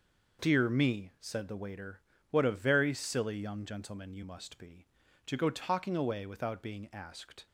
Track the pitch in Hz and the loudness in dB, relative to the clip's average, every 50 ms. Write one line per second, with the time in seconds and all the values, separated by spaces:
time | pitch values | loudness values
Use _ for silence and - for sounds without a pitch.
0 | _ _ _ _ _ _ _ - - 160 151 135 120 117 120 131 143 131 113 104 | _ _ _ _ _ _ _ -2 4 6 6 6 6 4 4 4 4 4 4 0
1 | 95 92 _ _ - - - 110 104 92 107 98 101 98 95 95 98 98 98 - | -6 -12 _ _ -12 -6 -4 -4 -4 -4 -6 -6 -6 -8 -8 -10 -10 -12 -12 -16
2 | _ _ _ _ _ _ - 156 139 123 107 92 95 135 143 143 143 147 135 - | _ _ _ _ _ _ 2 4 4 4 2 2 4 6 6 6 6 4 0 -2
3 | - - - 127 110 110 104 104 101 104 104 104 104 - 107 101 101 - 104 98 | -4 -2 0 0 0 0 -2 -4 -4 -4 -4 -6 -6 -6 -8 -10 -8 -8 -10 -10
4 | 95 95 95 98 98 92 90 85 - - - _ 92 85 85 87 - _ _ _ | -10 -10 -10 -10 -10 -10 -10 -12 -12 -14 -14 _ -16 -18 -18 -20 -20 _ _ _
5 | _ _ _ _ _ - 139 131 170 156 - - - - 185 185 - 196 180 165 | _ _ _ _ _ -4 0 2 2 2 2 0 0 0 0 0 0 0 0 2
6 | 143 120 107 104 98 98 98 - 123 113 110 95 - 110 104 101 101 - - 104 | 2 2 0 -2 -4 -8 -6 -4 -4 -4 -4 -4 -8 -8 -8 -8 -10 -10 -10 -10
7 | 87 82 - - - - - - - _ | -10 -10 -12 -14 -16 -16 -18 -20 -20 _